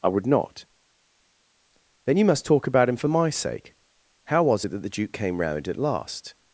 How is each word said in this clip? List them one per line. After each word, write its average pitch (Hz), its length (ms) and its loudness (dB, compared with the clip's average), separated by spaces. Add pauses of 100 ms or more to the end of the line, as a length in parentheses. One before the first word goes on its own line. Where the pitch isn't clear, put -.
"I 87 40 2
would 95 180 0
not." 123 400 0 (1400)
"Then 139 120 2
you 214 80 4
must 160 200 2
talk 147 220 4
about 127 220 4
him 123 80 -2
for 147 140 -2
my 160 240 2
sake. - 440 -8 (500)
How 165 180 0
was 110 240 2
it 98 80 -4
that 98 100 -8
the 92 80 -6
Duke 104 220 -6
came 90 280 -4
round 78 280 -2
at 90 80 -6
last?" 120 580 -6 (200)